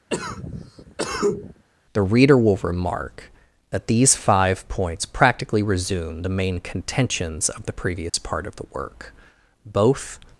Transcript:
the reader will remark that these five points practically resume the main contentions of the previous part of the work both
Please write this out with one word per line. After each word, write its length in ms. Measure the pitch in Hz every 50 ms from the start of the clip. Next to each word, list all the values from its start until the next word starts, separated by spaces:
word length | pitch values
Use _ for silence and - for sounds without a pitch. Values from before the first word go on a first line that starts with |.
| _ _ - - - 1077 - - - - - - - - _ - - - - - - - - - 415 415 - - - - - _ _ _ _ _ _ _ _
the 80 | 110
reader 340 | 98 92 110 123 135 139 143
will 220 | 127 113 107 95 -
remark 720 | - 85 87 90 90 87 - - 69 65 - - - - - _ _ _ _ _ _ _
that 160 | - 95 -
these 280 | - 117 113 131 131 -
five 560 | - - - 104 95 95 92 92 - -
points 380 | - - - 92 85 82 - -
practically 560 | - - - 143 123 120 - 123 - - 107
resume 640 | 101 107 98 90 90 - 98 87 82 78 80 80
the 80 | 87 92
main 300 | 95 95 92 95 90 87
contentions 880 | - - - 95 - - - - 127 120 - - 90 80 80 87 - -
of 160 | - - -
the 80 | - -
previous 460 | - - 95 87 82 82 85 - -
part 280 | - - - 82 95
of 120 | - -
the 100 | - - -
work 440 | - - 65 - - - - - - - - - _ _ _ _ _ _ _
both 560 | 110 - 101 104 120 143 - - - - - - - -